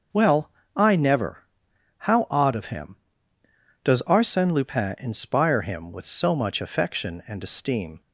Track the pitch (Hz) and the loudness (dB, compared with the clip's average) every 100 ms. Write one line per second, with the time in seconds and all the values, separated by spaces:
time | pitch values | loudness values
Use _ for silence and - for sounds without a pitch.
0 | _ 208 214 147 - _ _ - 214 185 | _ 2 4 2 -2 _ _ 2 4 4
1 | 139 135 82 - _ _ _ _ _ _ | 4 2 0 -8 _ _ _ _ _ _
2 | - 233 - 143 139 113 - 90 76 101 | 0 0 2 2 2 0 -8 -10 -10 -18
3 | _ _ _ _ _ _ _ _ - 127 | _ _ _ _ _ _ _ _ 2 2
4 | - 190 233 185 185 156 131 123 98 - | 4 4 4 0 2 0 -2 -4 -4 -6
5 | 123 110 - 131 160 127 90 85 85 92 | -4 -4 -2 0 2 0 -2 -8 -10 -10
6 | - - 175 160 104 - 92 - - - | -4 -2 0 0 -2 -4 -6 -4 -4 -4
7 | 98 85 - 101 95 - - 120 82 78 | -8 -10 -10 -10 -6 -4 -2 -4 -4 -12
8 | _ | _